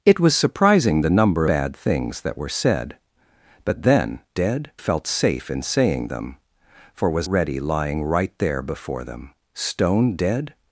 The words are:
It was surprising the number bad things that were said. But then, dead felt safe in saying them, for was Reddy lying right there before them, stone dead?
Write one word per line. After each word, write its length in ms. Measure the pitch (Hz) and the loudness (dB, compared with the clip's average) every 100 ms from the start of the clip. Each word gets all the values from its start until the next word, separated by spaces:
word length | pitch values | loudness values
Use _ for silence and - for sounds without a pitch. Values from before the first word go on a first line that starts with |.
It 140 | - 196 | 6 6
was 160 | 165 | 4
surprising 640 | - - - 196 208 120 78 | 4 0 2 4 4 4 2
the 80 | 78 | 4
number 360 | 95 107 82 | 4 4 2
bad 320 | 80 76 69 69 | 2 2 -2 -4
things 440 | 113 76 60 - | -2 -2 -2 -6
that 160 | - - | -10 -8
were 120 | 71 | -8
said. 480 | - 135 78 60 - _ _ _ _ _ _ | -2 -2 -2 -4 -14 _ _ _ _ _ _
But 200 | - - | -6 0
then, 380 | 123 135 57 58 _ | 2 2 0 -8 _
dead 380 | - 92 131 143 - | -4 -2 -2 -8 -8
felt 300 | - 80 - | -2 -2 -4
safe 440 | - 117 65 - | -2 0 -2 -6
in 120 | 67 | -6
saying 460 | - - 123 65 60 | -2 0 2 0 -4
them, 280 | 60 60 67 _ _ _ - - | -8 -10 -14 _ _ _ -20 -20
for 160 | - 95 | -4 -2
was 180 | 80 90 | 0 0
Reddy 320 | 95 78 67 | 0 0 -4
lying 420 | 71 78 73 76 | -2 -2 -2 -2
right 300 | 76 85 95 _ | -2 -2 -2 _
there 240 | 90 67 | -4 -2
before 420 | 65 76 - 64 | -6 -10 -8 -8
them, 260 | 60 60 67 _ _ | -8 -14 -16 _ _
stone 640 | - - - 90 101 123 87 | -12 -10 0 2 4 2 0
dead? 380 | 90 120 151 _ _ | 0 -2 -6 _ _